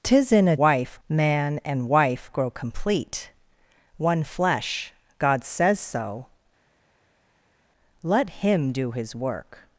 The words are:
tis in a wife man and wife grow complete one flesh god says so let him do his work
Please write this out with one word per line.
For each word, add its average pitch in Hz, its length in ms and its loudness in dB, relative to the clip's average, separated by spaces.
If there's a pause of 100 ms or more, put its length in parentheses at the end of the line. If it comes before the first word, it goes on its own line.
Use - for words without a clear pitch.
tis 269 280 4
in 208 160 6
a 160 100 4
wife 143 400 2 (120)
man 147 560 0
and 131 240 -4
wife 139 440 2
grow 131 180 -2
complete - 800 -4 (640)
one 165 280 0
flesh - 680 -4 (260)
god 139 260 0
says 196 340 0
so 110 480 -8 (1800)
let 202 300 0 (100)
him 170 300 2
do 127 180 -2
his 113 240 -8
work 117 460 -8 (180)